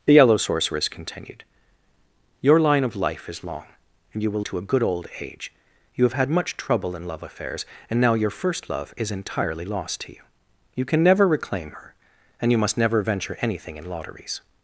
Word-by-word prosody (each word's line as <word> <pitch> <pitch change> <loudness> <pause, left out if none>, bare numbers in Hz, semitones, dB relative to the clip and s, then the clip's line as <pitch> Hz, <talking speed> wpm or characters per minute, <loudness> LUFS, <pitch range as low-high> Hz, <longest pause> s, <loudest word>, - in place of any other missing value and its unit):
The 145 - +9
yellow 130 -7 +10
sorceress - - +1
continued: - - -12 1.0
"Your 150 +4 +7
line 145 -3 +5
of 125 -4 -2
life - - -3
is - - -9
long, - - -8 0.5
and 110 - -4
you 110 - +1
will 105 0 -2
to 90 - -5
a 95 +2 -7
good 130 0 +2
old 90 -2 -1
age. - - -9 0.4
You 125 - +3
have 125 0 +4
had 130 0 +1
much 175 +3 0
trouble 100 -9 -1
in 90 0 -9
love 80 -2 -8
affairs, - - -7 0.2
and 115 +2 +1
now 120 -2 +5
your 110 -2 +1
first 180 - -3
love - - -5
is 110 -2 -2
entirely 85 -4 -4
lost 100 -3 -4
to - - -10
you. - - -21 0.5
You 130 - -2
can 155 +4 +2
never 190 +3 +7
reclaim 100 - -1
her, - - -17 0.5
and 120 +1 +4
you 120 - +4
must 110 0 +1
never 115 -1 +3
venture 100 -2 -3
anything 75 - -4
in 75 - -12
lotteries." 85 -3 -8
115 Hz, 200 wpm, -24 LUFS, 95-135 Hz, 1.0 s, yellow